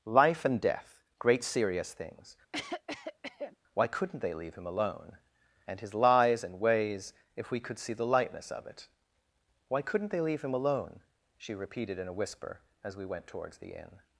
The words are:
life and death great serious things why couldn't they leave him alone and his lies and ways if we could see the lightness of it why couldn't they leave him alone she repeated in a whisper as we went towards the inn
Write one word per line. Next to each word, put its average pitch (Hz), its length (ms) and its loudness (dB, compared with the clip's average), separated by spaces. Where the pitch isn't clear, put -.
life 143 400 6
and 127 140 2
death - 440 -2
great 123 240 4
serious 92 500 -2
things - 420 -14
why 113 120 4
couldn't 180 360 -4
they 87 100 -2
leave 80 220 -8
him 90 100 -12
alone 90 520 -2
and 95 120 -8
his 101 140 -10
lies 120 500 6
and 92 160 -8
ways 107 540 2
if 113 140 -8
we 123 80 -2
could - 200 -8
see - 140 -6
the 113 140 -2
lightness 123 440 0
of - 140 -8
it - 240 -16
why 139 140 0
couldn't 208 280 -2
they 175 100 0
leave 156 200 0
him 131 140 -2
alone 127 480 0
she - 160 -8
repeated 98 460 -4
in 92 80 -4
a 92 60 -8
whisper - 480 -6
as 98 140 -10
we 98 80 -8
went 92 220 -6
towards 82 320 -10
the 90 160 -14
inn 85 260 -16